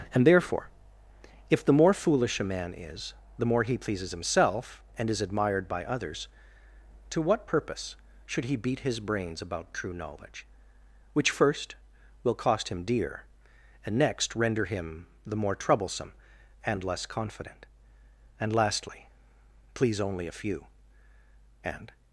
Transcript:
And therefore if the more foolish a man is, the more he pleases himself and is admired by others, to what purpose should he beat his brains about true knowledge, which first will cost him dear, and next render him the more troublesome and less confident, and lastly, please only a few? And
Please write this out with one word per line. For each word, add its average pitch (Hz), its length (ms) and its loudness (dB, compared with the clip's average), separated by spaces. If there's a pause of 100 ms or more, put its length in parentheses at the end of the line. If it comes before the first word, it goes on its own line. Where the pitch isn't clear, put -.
(120)
And 127 120 6
therefore 170 440 6 (800)
if - 160 2
the 147 80 8
more 160 200 8
foolish 139 460 2
a 104 60 -2
man 90 280 -6
is, 85 400 -14 (240)
the 120 80 0
more 117 180 4
he 120 140 0
pleases 92 340 -6
himself 104 680 0 (160)
and 113 120 -2
is 107 120 0
admired 98 460 0
by 87 160 -6
others, 101 460 -8 (800)
to 165 120 -2
what 190 280 0
purpose - 500 -4 (300)
should 143 180 -4
he 135 120 -2
beat 123 240 -4
his 113 200 -4
brains 98 400 -4
about 85 320 -8
true 92 220 -8
knowledge, 78 520 -12 (680)
which 147 160 4
first - 440 2 (480)
will 117 120 2
cost - 340 0
him 90 160 -6
dear, 98 400 -2 (600)
and 107 100 -2
next 127 380 0
render 110 320 0
him 82 400 -6 (180)
the 107 120 -6
more 101 180 0
troublesome - 580 0 (520)
and 98 200 -2
less 90 220 -4
confident, - 580 -8 (760)
and 107 160 -2
lastly, - 540 0 (640)
please 110 260 0
only 98 280 -2
a 82 60 -8
few? 90 340 -6 (1000)
And - 280 -10 (200)